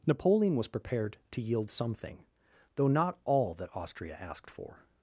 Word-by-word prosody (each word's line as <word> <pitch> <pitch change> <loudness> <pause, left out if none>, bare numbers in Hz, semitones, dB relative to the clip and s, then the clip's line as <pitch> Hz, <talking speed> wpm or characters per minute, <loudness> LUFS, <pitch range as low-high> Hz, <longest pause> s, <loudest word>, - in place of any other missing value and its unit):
Napoleon 185 +4 +5
was 115 -3 +1
prepared 110 -4 -4
to 125 - -4
yield 110 -2 -1
something, 115 0 -4 0.5
though 140 - +4
not 165 +6 +3
all 135 -9 +3
that 90 +1 -11
Austria - - -8
asked - - -12
for. - - -15
125 Hz, 155 wpm, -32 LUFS, 110-155 Hz, 0.5 s, Napoleon